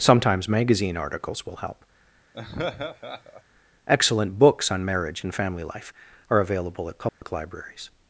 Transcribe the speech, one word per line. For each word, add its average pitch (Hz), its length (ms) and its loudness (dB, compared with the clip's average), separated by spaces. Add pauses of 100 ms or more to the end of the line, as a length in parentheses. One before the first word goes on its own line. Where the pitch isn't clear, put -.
Sometimes 107 480 6
magazine 107 480 2
articles 76 480 -8
will 90 120 -12
help. - 280 -12 (2000)
Excellent 107 500 2
books 139 320 6
on 95 160 -2
marriage 87 380 -4
and 92 100 -6
family 90 320 -4
life - 300 -14 (340)
are 107 120 4
available 90 480 -2
at - 100 -14
public - 320 -6
libraries. 85 600 -10 (180)